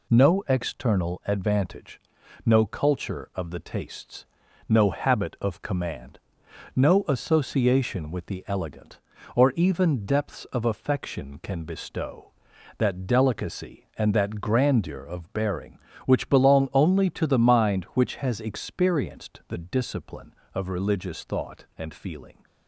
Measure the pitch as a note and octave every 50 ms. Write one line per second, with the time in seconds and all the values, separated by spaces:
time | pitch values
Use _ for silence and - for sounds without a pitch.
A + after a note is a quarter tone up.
0 | _ _ A2+ A#2+ C3 D#3 F#3 G3 - - C3 A#2+ - - - - - A#2+ G#2 F#2+
1 | F2 F2 F2+ - _ - G#2 G2+ F#2 G#2 G#2 G#2 F#2+ - - C2+ - - - _
2 | _ _ _ _ _ - - - - A2+ A2+ A2+ A2 G#2+ - - - D3 C#3+ -
3 | - - F2+ D2 C2+ _ _ - F2+ E2 E2+ E2+ - - - G#2 D#2+ - - -
4 | - _ - - - _ _ _ _ _ _ _ _ - A2 A2 G#2 G2+ F2 -
5 | - C3 B2+ A2 G2 D#2+ - _ - G2+ - - - - F#2 F2+ F2 E2+ D#2 B1+
6 | A#1+ C2+ - - _ _ _ _ _ _ - - - - _ C3 C3 D3 F#3 G3
7 | - - C#3 - - - D#3+ D#3+ C3+ - - C#3 A#2+ B2 B2+ C3+ B2+ - - F#2
8 | D#2 D2+ E2+ F2+ - - F#2+ F#2 - - G2+ G2 E2+ D#2 - - - - - _
9 | _ _ _ - - - - A#2+ B2+ C3 - E3+ F3 F#3+ F3+ - F#3 E3 D3 A#2
10 | G2+ G2 C3+ C#3+ C#3+ - - - - - - A#2+ G#2+ A#2 G#2+ _ _ - C#3+ C#3
11 | - - - F2+ D2 C#2 C#2 - - - F#2+ E2+ D#2+ D#2+ E2 - - - - F2+
12 | D#2 C2+ C2 - - _ _ _ _ _ _ - - - - _ A2+ G2+ F2+ F#2
13 | F#2 F#2 A#2+ B2+ C3+ C3+ A#2 - G#2 F2 - - - - - - _ _ _ -
14 | G#2+ G#2+ G2+ A2 G2+ G2+ G#2+ G#2 - G#2+ G#2+ A#2+ C#3 D3 C#3 A#2 F2 D2+ C#2+ C2+
15 | C2+ D2 F2 F2+ E2 _ _ G#2+ A2 G#2+ F2+ D2 B1+ - - - - _ - -
16 | - - C3 A#2+ - _ C#3+ C3 C3 C3+ C#3 C#3 C3+ C3+ - C#3 D3 F3+ F#3+ F#3+
17 | F#3+ F3+ _ - E3 C#3 C#3 A#2+ A#2 B2 B2 A#2 A2 G#2 G2 F#2+ F#2 - _ B2+
18 | B2 - - - - C3 A2+ G#2+ G#2+ A2 - - - - _ - F3+ F#3 F3+ D3+
19 | G2+ D2 B1+ - - - _ - _ _ A#2 F2 E2 F2 - B2+ B2 - - F2+
20 | - - - - - - _ _ _ _ _ G2 F#2 F#2 F#2 F2+ G2 G2+ G#2 F#2
21 | - F#2 E2 - - _ G#2+ F2+ D2+ - - - - _ _ - D#2+ D#2+ - -
22 | - F#2+ D#2 D2 - - - _ _ _ _ _ _